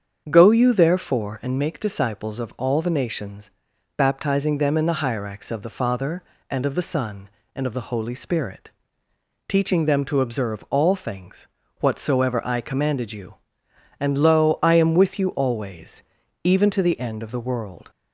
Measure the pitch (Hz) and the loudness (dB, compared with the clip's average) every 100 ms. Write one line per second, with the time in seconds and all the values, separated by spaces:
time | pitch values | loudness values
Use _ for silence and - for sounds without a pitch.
0 | _ _ - 165 190 226 247 202 165 180 | _ _ 4 8 8 8 4 6 4 4
1 | - 127 104 107 127 131 147 - 208 - | 0 -2 -2 -6 -4 -2 -2 -4 -6 -2
2 | 123 104 110 107 113 - 131 143 170 156 | -2 -2 -6 -6 -8 -4 -2 0 0 -2
3 | 123 - 101 101 - _ _ _ _ - | -2 -6 -10 -12 -18 _ _ _ _ 0
4 | 135 131 151 139 151 147 143 156 160 151 | 0 0 -2 0 0 0 0 2 0 0
5 | 143 110 101 98 - 113 110 - 123 123 | -2 -4 -6 -10 -8 -8 -8 -2 -2 0
6 | 139 175 _ _ _ 135 139 143 - 156 | -4 -6 _ _ _ -4 -2 -2 -2 -4
7 | 113 101 98 _ _ - 127 120 113 117 | -4 -8 -16 _ _ -6 -4 -4 -4 -4
8 | 110 123 - 170 110 - - _ _ _ | -4 -8 -2 -2 -2 -10 -20 _ _ _
9 | _ _ _ _ - 196 196 170 151 143 | _ _ _ _ -2 -2 2 0 2 0
10 | 135 143 127 117 120 107 - 139 160 196 | 2 0 0 -2 -4 -4 -2 0 2 0
11 | - 98 92 - - _ _ _ 139 - | -4 -10 -14 -20 -20 _ _ _ -2 -2
12 | - 131 127 120 - 120 - 131 151 139 | 0 2 2 0 -2 -6 -4 -2 0 -2
13 | 110 107 90 - _ _ _ _ _ _ | -4 -8 -12 -18 _ _ _ _ _ _
14 | 143 139 156 160 156 - 165 165 165 165 | -2 2 4 4 2 2 4 4 4 4
15 | 190 - 190 - 131 113 98 87 - - | 2 2 -4 -2 -2 -2 -6 -10 -16 -20
16 | _ _ _ _ 180 185 208 202 175 - | _ _ _ _ 0 4 2 2 0 0
17 | 123 110 110 123 117 123 104 90 - _ | -4 -6 -6 -6 -4 -4 -6 -12 -20 _
18 | _ | _